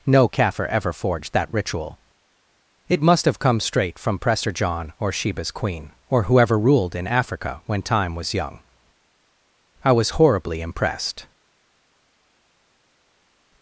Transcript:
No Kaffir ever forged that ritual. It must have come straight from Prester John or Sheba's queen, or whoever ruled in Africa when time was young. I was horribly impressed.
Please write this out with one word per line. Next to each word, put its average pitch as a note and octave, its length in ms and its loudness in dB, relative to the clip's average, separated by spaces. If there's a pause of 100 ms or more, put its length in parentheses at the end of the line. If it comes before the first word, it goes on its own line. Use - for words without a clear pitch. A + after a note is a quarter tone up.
No C3+ 220 6
Kaffir G#2 400 0
ever F#2+ 260 -2
forged E2+ 400 -6
that F2 180 0
ritual. E2 480 -6 (880)
It E3+ 140 0
must E3 240 4
have C#3 140 2
come A#2 200 2
straight F#2+ 380 -2
from G2+ 200 -2
Prester A2+ 340 -2
John E2 460 -4
or G2+ 140 -2
Sheba's F#2 400 -4
queen, D#2+ 400 -6 (160)
or B2 160 2
whoever A#2 340 4
ruled G#2+ 380 2
in F2+ 100 -4
Africa - 600 -4
when G2+ 160 -2
time F#2+ 340 -2
was E2+ 180 -6
young. D#2+ 260 -6 (1200)
I C3+ 80 4
was A#2 180 4
horribly F2+ 520 2
impressed. - 640 -6 (2250)